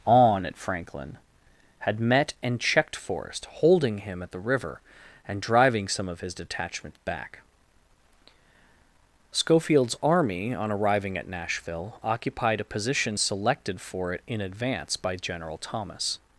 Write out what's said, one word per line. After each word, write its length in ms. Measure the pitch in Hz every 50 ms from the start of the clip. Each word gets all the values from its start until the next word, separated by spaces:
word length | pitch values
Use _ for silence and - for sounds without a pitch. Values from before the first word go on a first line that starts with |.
| _
on 400 | 107 117 123 123 113 101 95 90
at 120 | 76 -
Franklin, 600 | - - - 92 87 87 - - 76 67 76 - - _ _ _ _ _ _ _ _ _ _ _ _
had 200 | - 107 107 110
met 340 | 113 117 123 139 151 - - _
and 180 | - 123 123 120
checked 360 | - - - 160 151 - -
Forrest, 520 | - - - 95 73 50 - - - - - - -
holding 380 | - 160 185 180 147 117 107
him 240 | 101 98 104 92 90
at 120 | 90 -
the 80 | - 92
river 400 | 95 117 135 123 - 80 65 - _ - - - - - - - _
and 120 | - 101 101
driving 480 | - - 113 120 131 135 113 107 98
some 200 | 98 - - 101
of 120 | 92 87 -
his 140 | 98 92 87
detachment 600 | - 87 - - - 87 85 - - - 78 - _ _
back. 320 | - 87 71 - - - - _ _ _ _ _ _ _ _ _ _ _ _ _ _ _ _ _ - _ _ _ _ _ _ _ _ _ _ _ _ _ _ _ _ _ _ _ _
Schofield's 640 | - - - - 165 165 - - 156 143 127 113 - -
army, 520 | - 147 170 180 156 110 92 87 98 120 123
on 180 | - 107 107
arriving 440 | 104 101 104 101 104 104 101 98 95
at 120 | 85 53 -
Nashville, 680 | 90 87 85 - - - - - 85 82 87 107 - - -
occupied 560 | 110 113 120 - 135 - - 127 113 110 104
a 40 | 107
position 540 | _ - 110 104 117 143 - - 120 104
selected 680 | 98 - - 107 98 101 117 143 - _ - 92 -
for 320 | - - - 92 92 87 90
it 80 | 87 _
in 120 | - 120 107
advance 560 | 98 92 92 107 120 131 123 87 - - -
by 200 | - - 92 92
General 420 | 90 - - 90 85 80 80 78
Thomas. 640 | - - - - 113 104 85 78 - - - - - _ _ _